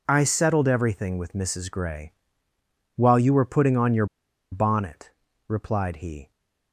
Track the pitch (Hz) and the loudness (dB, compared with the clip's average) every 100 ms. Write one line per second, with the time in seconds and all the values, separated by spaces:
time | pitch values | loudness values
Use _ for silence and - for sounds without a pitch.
0 | - 143 143 - 160 156 135 123 120 104 | 2 2 2 2 2 2 2 2 0 -2
1 | 95 90 87 98 92 90 90 95 87 76 | -6 -6 -6 -6 -6 -6 -8 -6 -6 -6
2 | 76 _ _ _ _ _ _ _ _ - | -14 _ _ _ _ _ _ _ _ 0
3 | 123 123 123 139 123 151 139 127 120 113 | 4 6 4 2 2 0 2 2 2 2
4 | 104 _ _ _ _ 95 107 107 92 - | 0 _ _ _ _ -2 0 0 -2 -12
5 | - _ _ _ - 107 - 107 92 76 | -20 _ _ _ -6 -6 -2 -2 -2 -6
6 | 85 73 67 _ _ _ _ | -10 -12 -16 _ _ _ _